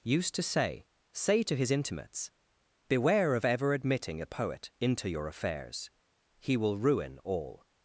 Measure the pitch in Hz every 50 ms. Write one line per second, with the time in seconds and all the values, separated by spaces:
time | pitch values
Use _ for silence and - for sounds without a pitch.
0 | _ 113 131 170 185 - - - 170 - - 165 127 90 67 - - _ _ _
1 | _ _ _ - - - 208 226 220 - 156 127 131 120 139 139 143 - 95 76
2 | - - - - - - _ _ _ _ _ _ _ _ _ _ _ _ 135 123
3 | 117 156 202 214 185 151 131 117 - 127 120 123 139 139 143 139 131 131 135 127
4 | - - 80 80 82 - - - 117 90 65 - - - _ _ 120 127 127 -
5 | - 98 82 76 76 78 76 - - 92 80 71 65 60 - - - - _ _
6 | _ _ _ _ _ _ _ _ - - 131 117 107 107 101 101 113 143 143 98
7 | 73 65 67 64 _ 92 95 85 73 64 50 - _ _ _ _